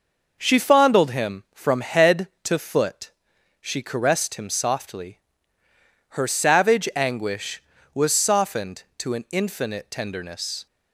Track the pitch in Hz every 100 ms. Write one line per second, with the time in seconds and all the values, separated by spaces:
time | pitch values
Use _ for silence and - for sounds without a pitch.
0 | _ _ _ _ - 254 - 277 277 220
1 | 143 127 107 98 _ - - 127 117 165
2 | 165 175 190 _ - 165 - 151 104 -
3 | - _ _ _ _ _ - 143 - 127
4 | 123 165 - - 101 - 123 135 - 98
5 | 90 - _ _ _ _ _ _ _ _
6 | _ - 131 - 156 165 196 226 - 143
7 | 135 123 107 101 - - _ _ _ 135
8 | 151 - - 202 196 113 95 90 _ -
9 | 131 120 - 180 202 - 117 104 - -
10 | 104 92 87 85 - - - _ _